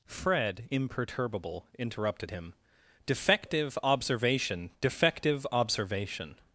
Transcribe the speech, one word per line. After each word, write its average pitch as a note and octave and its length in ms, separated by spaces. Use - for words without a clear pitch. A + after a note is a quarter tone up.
Fred, A#2 640
imperturbable, A#2 960
interrupted G#2+ 540
him: E2+ 240
"Defective D3+ 760
observation A#2+ 880
defective C#3+ 720
observation! G2+ 840